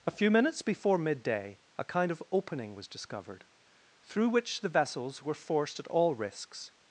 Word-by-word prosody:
A - - +5
few 205 +6 +3
minutes 285 +9 +5
before 200 -2 +2
midday 110 - -2 0.2
a - - -3
kind 180 0 +1
of 165 -1 -5
opening 160 - -2
was 100 -1 -13
discovered, - - -11 0.6
through 220 +3 +1
which 240 0 +1
the 195 - -2
vessels 135 -4 0
were 150 +2 -3
forced 150 -1 -2
at - - -10
all 170 -2 +3
risks. 105 -4 -8
165 Hz, 175 wpm, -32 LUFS, 135-200 Hz, 0.6 s, A